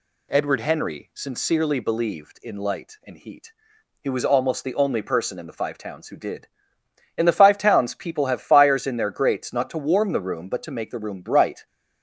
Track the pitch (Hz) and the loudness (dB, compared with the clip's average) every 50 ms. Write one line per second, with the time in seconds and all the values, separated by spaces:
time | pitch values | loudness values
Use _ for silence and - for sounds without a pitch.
0 | _ _ _ _ _ _ 127 143 147 143 139 117 113 147 160 156 117 90 76 71 | _ _ _ _ _ _ -2 0 2 2 -2 -2 0 -2 -2 -2 -2 -6 -6 -8
1 | - _ _ - - 143 123 - - - 170 156 160 147 147 131 101 113 113 113 | -14 _ _ -12 -10 -10 -8 -8 -2 -2 0 0 0 0 -2 -2 -2 -2 -2 -2
2 | 120 110 92 78 73 _ - - - 120 104 101 101 101 98 85 - _ - _ | -2 -4 -4 -8 -12 _ -20 -16 -14 -12 -10 -4 -4 -4 -4 -4 -8 _ -20 _
3 | _ 104 90 - _ 113 87 - - - _ _ _ _ _ _ _ _ _ _ | _ -20 -20 -16 _ -16 -16 -16 -20 -20 _ _ _ _ _ _ _ _ _ _
4 | _ 139 127 127 120 131 139 131 131 131 123 - - 135 - - 143 139 127 110 | _ -4 -4 -2 2 2 2 2 2 0 -4 -4 -6 -6 -2 0 0 0 0 -4
5 | 104 - 131 120 110 - 101 90 85 82 - - 98 80 82 - - 95 73 73 | -2 0 -2 0 0 -2 -10 -10 -14 -14 -8 -6 -6 -6 -6 -10 -12 -12 -12 -12
6 | - - 101 80 - 104 90 76 - _ _ _ _ _ _ _ _ _ _ _ | -16 -18 -16 -10 -8 -8 -10 -10 -14 _ _ _ _ _ _ _ _ _ _ _
7 | _ _ _ - 170 170 165 - 196 202 202 202 - 208 196 143 123 120 - _ | _ _ _ 2 2 2 8 8 8 8 8 4 2 4 4 4 2 0 -8 _
8 | - 170 160 - 139 131 131 110 - - 156 143 143 143 139 131 - 139 123 117 | -10 -6 -4 -2 -2 -2 -2 -4 2 4 6 8 8 6 4 0 -2 -4 -2 -2
9 | 110 104 104 - 135 127 110 - - - - 123 123 - - 160 139 147 175 202 | -2 -4 -2 0 2 2 2 0 -4 -6 -4 -4 -4 -4 -6 -6 0 2 2 2
10 | 214 202 147 110 90 92 87 82 90 98 120 120 - 156 143 120 110 - - 113 | 2 0 -2 -2 -2 -2 -6 -6 -4 -6 -6 -6 -6 -8 -6 -6 -6 -6 -6 -6
11 | 107 107 98 92 90 104 131 147 110 82 - - - _ _ _ _ _ _ _ | -6 -6 -8 -8 -6 2 4 4 4 2 0 -12 -20 _ _ _ _ _ _ _